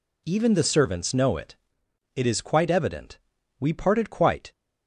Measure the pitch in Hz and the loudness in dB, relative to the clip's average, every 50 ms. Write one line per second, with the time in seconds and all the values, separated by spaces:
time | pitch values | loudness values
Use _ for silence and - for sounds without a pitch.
0 | _ _ _ _ _ 156 180 214 233 240 214 165 135 - - 160 131 87 92 87 | _ _ _ _ _ -4 -2 0 2 2 2 2 2 2 4 2 2 2 0 -6
1 | 85 - - 127 135 131 92 71 58 - - _ _ _ _ _ _ _ _ _ | -4 -4 0 0 2 2 0 -2 -6 -12 -20 _ _ _ _ _ _ _ _ _
2 | _ _ _ 135 127 120 107 - - - - 156 170 - 170 190 147 98 80 71 | _ _ _ -2 -2 0 -2 -2 -4 0 0 0 2 2 0 0 0 -2 -6 -8
3 | 60 - - _ _ _ _ _ _ _ _ _ 127 151 160 - - 180 208 226 | -14 -18 -20 _ _ _ _ _ _ _ _ _ -4 -4 -4 0 0 0 0 0
4 | 220 - - - 262 254 85 - - - _ _ _ _ _ _ _ | -2 -4 0 2 2 2 2 -2 -10 -20 _ _ _ _ _ _ _